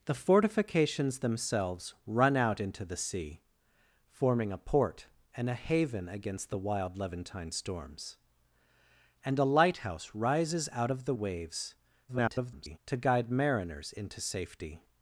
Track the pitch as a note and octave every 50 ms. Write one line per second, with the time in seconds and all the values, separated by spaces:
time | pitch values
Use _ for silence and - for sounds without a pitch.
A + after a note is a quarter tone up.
0 | _ - C#3 - - - F#3 G#3 G#3 G#3 - A3 G#3 - - E3 D3+ D3 - -
1 | C#3+ C3+ B2+ - - A#2+ A2+ A2+ - - A#2+ G#2+ F#2+ F2+ F2+ F2 - - - _
2 | _ - A2 A#2 C3 C#3 C#3 C3 B2 A2+ G2+ - G#2 G2 F#2 - G2+ E2 F2+ -
3 | - - - F#2 E2 D2+ D#2+ - _ _ _ _ _ _ _ _ _ _ _ _
4 | _ _ _ - C3+ B2+ B2 A#2+ A2 G#2 F#2+ F2 _ - - D3 B2 F2 - -
5 | - - _ _ _ _ - - A#2+ B2 A#2+ - - - D#3+ E3 E3 C#3 A#2+ G2
6 | F2+ F2 G2 G2+ G2+ G#2 G2 F#2+ - - A2 G2 F#2+ G#2 G#2 G2 F#2 F#2 F2+ G2
7 | G2 F2+ E2+ F2 F2 - - F#2+ E2 D#2+ - - - - F#2 E2+ D2+ C#2+ D2+ -
8 | - - - _ _ _ _ _ _ _ _ _ _ _ _ _ _ _ _ _
9 | _ _ _ _ - C3+ C3+ C3+ C#3 C3+ C#3 D3+ E3+ F3+ F3 - - G2 E2+ E2
10 | - - - G#2+ A2 B2 C#3+ D#3+ E3+ D3+ E3+ E3+ D3 - - B2 A#2 A#2+ C3+ C3
11 | C3 - C3+ G#2+ G#2 G2 F2+ E2+ E2 D#2+ - - - - - _ _ _ _ _
12 | _ - B2 B2 A#2 A2+ - B2+ B2 B2 B2 - - D2 D#2 - _ - C#3 B2
13 | B2 C3+ B2 B2 A#2 A2+ B2 B2+ C#3+ D3 C3+ G#2+ F2+ E2+ D2+ D2 - - - G#2+
14 | G#2 F#2 - - - - - G2 F2 - - _ F2 D#2 D2+ D#2 _ _ _ _